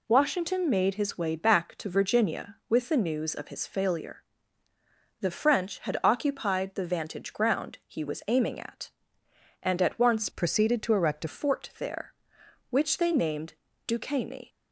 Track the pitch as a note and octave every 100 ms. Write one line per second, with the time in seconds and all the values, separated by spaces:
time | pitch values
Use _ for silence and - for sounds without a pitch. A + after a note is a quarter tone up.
0 | _ A#3 F#3+ F4+ E4 F#4 F4 G3 F#3+ G3
1 | G3+ - D#3+ D#3+ - F3+ - - F#3+ F#3
2 | G3 A#3+ G3+ D2 - - _ A#3+ - C#4+
3 | F3+ D3+ D#3 - D3 B2 - - F#3+ E3
4 | - - _ _ _ _ _ _ _ _
5 | _ _ F#3 - D4+ A3+ F#3+ - - -
6 | F#3+ B3 C#4+ C#4 G#3 F#3 F#3+ - F3 E3+
7 | D#3+ C#3 - - A3 - - - _ -
8 | D3+ - - B3 F3+ D#2 - _ - _
9 | _ _ _ _ _ _ F#3 F#3 F3+ -
10 | A#3+ A3 - - E3+ - G#3+ A#3+ - G#3+
11 | E3 - A#3 - C#4+ C4+ - - C#3 -
12 | - _ _ _ - _ _ B3+ D4+ -
13 | E4+ D#4 D#3+ D3+ D#3+ _ _ _ - A#3
14 | - C#4 F3+ - - _ _